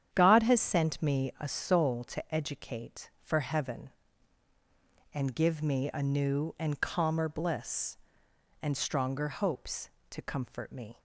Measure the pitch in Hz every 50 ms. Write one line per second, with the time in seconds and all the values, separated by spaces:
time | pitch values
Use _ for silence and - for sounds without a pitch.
0 | _ _ _ - 180 185 208 226 220 226 254 226 - - - 175 160 160 - -
1 | 160 147 139 135 135 131 - - - 139 - - - - 185 175 160 135 120 120
2 | 123 - - - - _ - 156 147 - 139 - - - 131 113 117 - _ -
3 | - - _ _ _ - - 156 127 120 143 156 135 127 117 - 127 135 - _
4 | _ _ _ _ _ _ _ _ _ _ _ _ _ _ _ _ _ _ _ _
5 | _ _ - 147 139 135 120 - 160 170 160 151 156 151 139 131 131 143 - 143
6 | 139 139 139 143 143 139 139 143 151 165 - - 160 151 147 - - - - -
7 | 165 156 160 165 160 156 - - 165 175 151 113 - - - - - - - -
8 | - _ _ _ _ _ _ _ _ _ _ - - 147 143 - - - - 143
9 | 127 131 135 135 151 147 - - 208 185 135 - _ - - - - - _ _
10 | _ _ - - - - - 143 123 - - - 113 - - 131 117 104 120 -